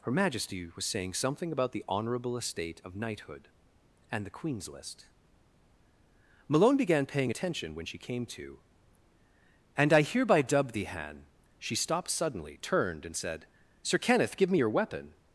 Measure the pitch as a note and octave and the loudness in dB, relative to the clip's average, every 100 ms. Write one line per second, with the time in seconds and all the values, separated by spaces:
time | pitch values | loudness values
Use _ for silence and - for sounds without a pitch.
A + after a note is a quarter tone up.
0 | - C#3 G3 A2+ - F#2 E2+ - - G#2+ | 0 2 2 0 -6 -8 -10 -8 -4 -4
1 | F#2 F2 C3 C#3+ E3+ C#3+ B2+ G#2 - G2 | -4 -2 -2 -2 -4 -2 -2 -4 -4 -2
2 | A2+ B2 B2 A#2+ - - E2 E2 F#2+ F#2+ | -2 -4 -4 -4 -6 -6 -8 -8 -12 -8
3 | A2+ G#2+ - C#2+ - _ _ _ _ _ | -6 -8 -12 -16 -18 _ _ _ _ _
4 | _ A2+ G2 - E3 A2+ D#2+ C#2+ - - | _ -6 -6 -8 -6 -6 -8 -14 -16 -18
5 | - _ _ _ _ _ _ _ _ _ | -20 _ _ _ _ _ _ _ _ _
6 | _ _ _ - - D#3 A3 C#4 G3 D#3 | _ _ _ -20 0 6 6 6 4 2
7 | C3+ C#3+ B2+ A2 F#3 - D#2+ D#2 E2 - | 2 0 0 0 -4 -4 -6 -8 -10 -10
8 | - B2 A#2 - C#2 C#2 _ _ _ _ | -8 -6 -6 -10 -12 -16 _ _ _ _
9 | _ _ _ _ _ _ _ - D3 D#3 | _ _ _ _ _ _ _ 2 8 8
10 | D3 A#3+ B3 F3 B2+ C#3+ C3+ G#2+ F2+ F2+ | 6 0 4 4 6 2 2 -4 -6 -6
11 | D2+ D2 C#2+ _ _ _ - A2+ - E3 | -8 -12 -18 _ _ _ -6 -4 0 -2
12 | - - D#3+ G#2 D2 D2 - F#3 G2+ D#2 | -2 -2 -2 -2 -10 -10 0 2 2 -2
13 | E2 D#2+ F2+ D#2+ - _ _ _ - F3+ | -8 -6 -6 -8 -12 _ _ _ 0 0
14 | - A#3+ A#2 - F#3 F#3 A2+ C3+ G#3+ D#2 | 4 4 4 2 4 4 4 2 -2 -6
15 | D2 - _ | -12 -20 _